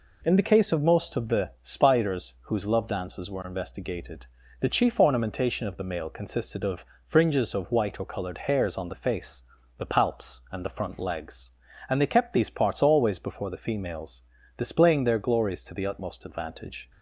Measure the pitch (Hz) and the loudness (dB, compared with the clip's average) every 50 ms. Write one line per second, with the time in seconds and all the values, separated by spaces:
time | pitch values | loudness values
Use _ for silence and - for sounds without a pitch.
0 | _ _ _ _ - 160 185 190 190 - 214 220 202 - 170 151 143 160 170 165 | _ _ _ _ 2 4 4 4 6 6 6 6 6 4 0 2 4 4 4 4
1 | - - - 135 117 110 117 107 92 - - _ _ - - - - 135 131 120 | 2 0 -4 -4 -2 0 0 0 0 -2 -6 _ _ -4 2 4 6 6 6 4
2 | 107 101 92 90 - - - - - - 113 101 90 104 113 113 107 - 107 92 | 2 0 -2 -2 -4 -8 -10 -14 -6 -4 -2 -2 0 2 2 2 2 0 -4 -4
3 | 90 92 - - 90 95 98 92 90 92 92 92 87 - - 101 90 - 90 87 | -4 -6 -8 -8 -8 -8 -8 -8 -8 -6 -6 -6 -6 -6 -8 -8 -8 -6 -6 -6
4 | - - 85 78 - - _ _ - - - - - 131 - - 240 247 - - | -8 -10 -14 -14 -16 -20 _ _ -20 -20 -6 -4 -2 0 2 2 2 2 4 4
5 | 185 147 135 120 113 110 - - 127 123 - - 120 101 90 - 95 92 90 87 | 4 4 6 2 0 -2 -2 -2 -2 -2 -2 -2 -6 -6 -6 -6 -6 -4 -4 -4
6 | 80 80 - - 104 - - 120 - - - 98 104 98 90 - - _ - _ | -6 -6 -8 -8 -10 -4 -4 -4 -4 -2 -4 -4 -4 -4 -4 -4 -10 _ -20 _
7 | _ - - 160 165 165 143 139 117 - - 101 87 - 117 117 107 104 - - | _ 4 4 4 6 6 4 2 0 0 -2 -4 -2 2 2 2 2 2 -2 -6
8 | 95 - - - 90 90 87 - - - 143 139 117 98 - 95 90 87 - - | -8 -8 -6 -6 -6 -6 -8 -6 -2 -2 0 2 0 0 -2 -4 -6 -6 -8 -4
9 | - 131 113 90 - - - - - _ _ _ _ _ _ - 92 - - 127 | -2 -2 -2 -2 -4 -6 -8 -8 -14 _ _ _ _ _ _ -10 -6 0 2 2
10 | 117 85 - - - - - - _ _ - 92 87 - - - 104 92 - - | 2 2 0 -4 -4 -4 -4 -6 _ _ -10 -6 -6 -6 -4 -4 -6 -6 -4 -6
11 | 90 92 85 80 76 73 - - - - _ _ _ _ - - - - 131 139 | -4 -4 -4 -6 -8 -8 -8 -10 -10 -10 _ _ _ _ -20 -20 -6 -4 0 0
12 | 143 139 - 233 247 - - 127 107 - _ - 113 101 - - 143 147 156 151 | 0 4 2 2 2 4 0 0 0 0 _ 0 0 0 2 2 4 4 6 4
13 | 123 107 95 - - 98 - - 101 95 90 - - - 110 104 95 87 85 78 | 4 2 0 -2 -8 -10 -8 -6 -8 -8 -8 -6 -6 -6 -4 -4 -6 -6 -8 -8
14 | 78 - - - _ _ _ _ _ _ _ - 120 - - - 165 175 160 143 | -8 -10 -12 -12 _ _ _ _ _ _ _ -4 -4 -2 4 6 6 6 6 4
15 | 127 120 117 107 101 123 117 117 110 101 90 - - - 92 95 95 98 98 - | 2 2 0 0 0 0 0 2 2 0 -2 -6 -8 -10 -6 -4 -4 -4 -4 -6
16 | 92 87 - - - 80 - 87 82 80 78 - - 87 87 - - _ _ _ | -8 -10 -10 -10 -14 -10 -8 -6 -8 -8 -8 -12 -12 -12 -12 -14 -16 _ _ _